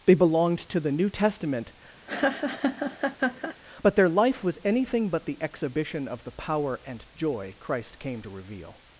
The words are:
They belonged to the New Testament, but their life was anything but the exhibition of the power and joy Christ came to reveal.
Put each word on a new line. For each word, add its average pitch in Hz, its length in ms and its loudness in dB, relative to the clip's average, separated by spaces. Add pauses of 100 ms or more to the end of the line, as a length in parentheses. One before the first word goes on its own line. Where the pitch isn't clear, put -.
They 190 80 10
belonged 170 460 4
to - 200 -2
the 151 120 0
New 175 180 2
Testament, 170 640 -2 (2000)
but 196 140 6
their 190 120 8
life 214 340 4
was 180 220 -2
anything 233 440 2
but 160 180 -2
the 139 140 -6
exhibition 147 680 -4
of 117 160 -10
the 120 80 -10
power 147 520 -2
and 120 300 -12
joy 110 440 -4
Christ - 400 -6
came 123 240 -8
to 104 100 -12
reveal. 95 500 -14 (200)